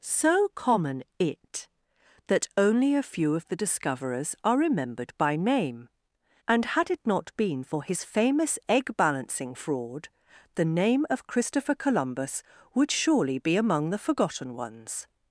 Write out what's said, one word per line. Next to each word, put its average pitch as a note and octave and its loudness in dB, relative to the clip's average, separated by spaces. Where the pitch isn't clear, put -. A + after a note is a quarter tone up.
So F4+ 2
common D#3 0
it, - -4
that - 0
only A#3+ 4
a C#4 2
few D3+ 0
of E3 -4
the F#3 -2
discoverers C3+ -4
are A#3 4
remembered C#3+ -2
by D3+ 4
name, D#3+ -2
and A#3 4
had E4 0
it F4+ -2
not G3+ 0
been D#3+ -2
for D3 -4
his F#3 -4
famous C#4 0
egg B3+ 0
balancing C3+ 0
fraud B2+ -6
the E3+ 2
name G3+ 2
of - -4
Christopher C4+ 0
Columbus C3+ -2
would C#4+ 2
surely E3 2
be E3 0
among E3+ 2
the G3+ -2
forgotten D#3 -2
ones. A2+ -10